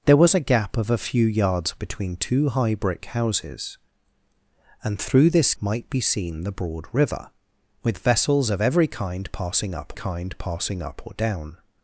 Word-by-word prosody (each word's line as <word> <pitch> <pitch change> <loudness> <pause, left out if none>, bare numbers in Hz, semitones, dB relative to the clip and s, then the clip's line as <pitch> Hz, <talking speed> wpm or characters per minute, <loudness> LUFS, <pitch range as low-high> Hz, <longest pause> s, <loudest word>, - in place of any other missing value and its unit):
There 145 -1 +9
was 170 +2 +8
a 185 - +4
gap 120 - +1
of 110 -1 -1
a 120 - +3
few 115 0 +1
yards 95 -6 0
between 90 -3 -6
two 135 +10 +1
high 120 -3 +1
brick 95 -4 -3
houses: 115 -3 -3 1.0
and 105 -2 -4
through 140 +6 +5
this 165 -5 +5
might 105 +5 -4
be 130 -2 -1
seen 85 -7 0
the 100 +1 -4
broad 80 -4 -7
river, 145 +1 0 0.5
with 110 -6 -1
vessels 125 +4 +3
of 100 -1 -1
every 155 +9 +4
kind 95 -5 -6
passing 90 +1 -1
up 75 -2 -10
kind 90 0 -7
passing 90 +1 -4
up 75 -2 -10
or - - -13
down. 90 -7 -4
105 Hz, 170 wpm, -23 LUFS, 90-125 Hz, 1.0 s, There